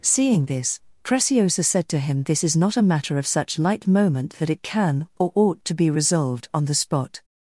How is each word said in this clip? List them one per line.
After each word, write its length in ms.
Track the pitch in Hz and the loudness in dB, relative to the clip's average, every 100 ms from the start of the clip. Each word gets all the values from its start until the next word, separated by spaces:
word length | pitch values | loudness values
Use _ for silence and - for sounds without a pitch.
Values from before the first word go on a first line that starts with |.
Seeing 420 | - - 269 208 | 0 0 2 2
this, 340 | 135 131 127 - - _ | 0 -4 -4 -8 -14 _
Preciosa 600 | - 254 - 262 190 - | -4 -2 2 2 2 2
said 240 | 170 185 170 | 0 0 0
to 100 | 151 | -4
him, 240 | 139 139 | -2 -2
"This 200 | 135 151 | 0 0
is 120 | 170 | 0
not 200 | 160 190 | 2 2
a 60 | 247 | 2
matter 360 | 202 156 - 143 | 2 2 0 -4
of 100 | 139 | -2
such 320 | 156 - - | -2 -2 -2
light 280 | 165 214 190 | -2 0 2
moment 500 | 190 202 131 139 - | 2 2 0 -6 -6
that 100 | 156 | -4
it 140 | 160 | -4
can 440 | - 214 185 139 156 _ | -4 -2 0 -2 -6 _
or 120 | 180 | -2
ought 280 | 202 208 165 | 2 2 0
to 80 | - | -6
be 140 | 165 165 | 0 0
resolved 580 | 151 147 170 135 123 - | 2 0 0 0 -4 -4
on 120 | 156 | -4
the 80 | 147 | -2
spot. 460 | 147 - 147 131 - _ _ | -2 -2 -4 -4 -12 _ _